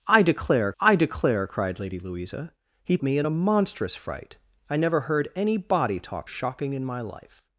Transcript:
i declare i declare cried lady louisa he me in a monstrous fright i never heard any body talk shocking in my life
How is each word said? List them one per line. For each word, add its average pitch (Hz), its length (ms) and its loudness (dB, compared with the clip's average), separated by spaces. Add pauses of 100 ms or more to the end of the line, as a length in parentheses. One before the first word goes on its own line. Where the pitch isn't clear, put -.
i 214 160 6
declare 135 560 2
i 208 160 6
declare 123 500 2
cried 92 340 -4
lady 92 200 -6
louisa 90 520 -8 (320)
he 180 180 2
me 135 160 0
in 147 80 0
a 156 60 0
monstrous 185 640 0
fright - 420 -12 (320)
i 147 60 0
never 160 260 2
heard 147 340 0
any 214 220 0
body 131 420 0
talk - 300 -10
shocking 135 480 -6
in 131 120 -4
my 123 160 -6
life - 400 -12 (180)